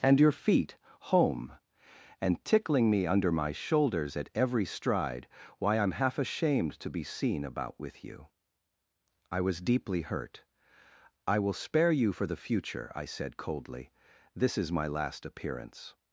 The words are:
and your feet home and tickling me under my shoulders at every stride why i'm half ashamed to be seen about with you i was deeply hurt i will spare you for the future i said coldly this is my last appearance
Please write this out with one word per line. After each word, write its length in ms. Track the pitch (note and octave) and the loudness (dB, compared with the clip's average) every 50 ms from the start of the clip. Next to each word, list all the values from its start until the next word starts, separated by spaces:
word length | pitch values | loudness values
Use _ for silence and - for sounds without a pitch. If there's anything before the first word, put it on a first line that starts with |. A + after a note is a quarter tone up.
| - | 6
and 160 | C3+ C#3 C3+ | 6 8 8
your 120 | D3+ D#3 | 8 6
feet 460 | C#3+ - - - - G#2 - - - _ _ - - _ - - | 4 2 2 4 4 4 2 0 -8 _ _ -20 -20 _ -2 2
home 480 | - F#3 D3+ E2 C2+ A#1+ A#1+ B1 D2 - _ _ _ _ _ - - - - - - _ | 4 4 4 4 0 -4 -8 -10 -14 -20 _ _ _ _ _ -20 -20 -20 -20 -20 -10 _
and 240 | F#2+ F#2 F2+ - _ | 0 0 0 0 _
tickling 460 | - G#3+ G#3+ G#3+ - D3+ C3 A#2 A2 | 2 2 2 4 2 2 4 4 4
me 160 | G#2+ G2+ F2+ | 4 4 2
under 260 | E2 F#2 G2+ F#2 F2 | 4 2 4 4 2
my 200 | E2 D#2 D2 D2+ | 2 2 0 -2
shoulders 680 | D2 - - - D#3+ D3+ D3+ B2 F#2+ E2+ D2+ C#2+ - | -4 -6 -4 0 2 2 2 2 0 -2 -2 -2 -4
at 140 | D2 C#2+ - _ | -6 -6 -4 _
every 320 | G#2+ B2+ B2 B2+ A#2 G2 | 0 0 0 2 -2 -2
stride 600 | - - - - C3 G#2+ F#2+ D#2 C2+ B1 B1+ - _ - - - - - _ | -2 -6 -4 -2 0 0 0 0 -2 -4 -8 -10 _ -20 -20 -20 -20 -8 _
why 180 | - G2+ G#2+ | 0 0 2
i'm 140 | A2 G#2 G2 | 2 2 0
half 260 | E2 F#2+ C3+ C3 - | 0 0 0 0 0
ashamed 640 | - C3 - - - E3 D3+ C#3+ B2 F2 D2+ C#2+ _ | -2 -4 -4 -4 -2 0 0 2 2 0 -2 -4 _
to 100 | - F2 | -10 -6
be 140 | C#2 F2 D#2 | -6 -6 -8
seen 420 | - - - C#3+ B2 F#2+ D2 C#2+ | -8 -6 -2 -2 0 0 -2 -4
about 340 | C2+ C2 - B1+ A#1 - - | -6 -6 -6 -8 -8 -8 -10
with 240 | C#2+ C#2 - - - | -12 -12 -10 -12 -14
you 220 | G#1 G#1 - D2 - _ _ _ _ _ _ _ _ _ _ _ _ _ _ _ _ _ _ _ _ | -14 -14 -16 -18 -20 _ _ _ _ _ _ _ _ _ _ _ _ _ _ _ _ _ _ _ _
i 120 | F2+ F#2 | -4 0
was 200 | F#2 F#2+ F2 E2+ | 0 0 -2 -2
deeply 400 | F2+ A#2+ A#2+ B2+ _ - F#2 F2 | 0 0 0 0 _ -2 -4 -4
hurt 400 | D#2 - G2+ D2 A#1 - - - _ _ _ _ _ _ _ - - - - - - - _ _ _ | -2 -4 -6 -6 -6 -10 -14 -20 _ _ _ _ _ _ _ -20 -20 -20 -20 -20 -20 -20 _ _ _
i 100 | - G2+ | 0 0
will 160 | G#2+ G2+ G2+ F#2 | 2 2 0 -2
spare 380 | - - - - D#3 E3 E3+ | -4 -8 -2 0 2 4 4
you 220 | E3 C#3+ A#2 G#2 | 4 4 2 2
for 160 | F#2 - G#2 | 2 0 -2
the 100 | D#2+ E2+ | -4 -4
future 560 | - - - A#2+ G2 - - - C2 A1+ - - | -6 -2 -2 -2 -2 -2 -4 -8 -8 -10 -8 -8
i 100 | C#2+ D2 | -10 -10
said 300 | - - - C#2+ C2+ - | -8 -8 -8 -8 -8 -8
coldly 560 | - - - D#2 C#2+ B1+ - B1+ B1+ C2 _ _ _ _ _ - _ _ _ _ | -8 -6 -6 -6 -6 -6 -10 -12 -12 -12 _ _ _ _ _ -20 _ _ _ _
this 200 | F2+ B2 B2 - | 0 0 0 2
is 160 | A2+ F2+ D#2 F2 | 0 -2 0 0
my 140 | D#2+ D2+ | -2 -2
last 380 | D2+ D2 D2+ D2+ C#2+ - - - | -2 -2 -2 -4 -4 -6 -10 -14
appearance 680 | D2 _ - - D#2 C2 B1 A#1 A1 - - - - - _ _ _ | -14 _ -8 -6 -6 -6 -6 -10 -14 -16 -18 -20 -20 -20 _ _ _